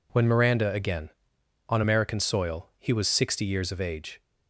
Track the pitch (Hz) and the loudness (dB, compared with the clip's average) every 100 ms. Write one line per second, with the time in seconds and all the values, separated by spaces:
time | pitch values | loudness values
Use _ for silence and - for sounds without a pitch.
0 | _ 123 117 117 120 120 107 101 98 85 | _ 2 4 4 4 2 0 -2 -2 -4
1 | 80 _ _ _ _ _ - 113 107 110 | -6 _ _ _ _ _ -2 0 2 2
2 | 107 107 - 104 85 80 - _ - 113 | 0 -2 -2 0 -2 -4 -10 _ -2 0
3 | 98 - 123 - 101 95 92 92 92 78 | 0 0 -2 -2 -2 -2 -2 -4 -6 -6
4 | - - _ _ | -12 -18 _ _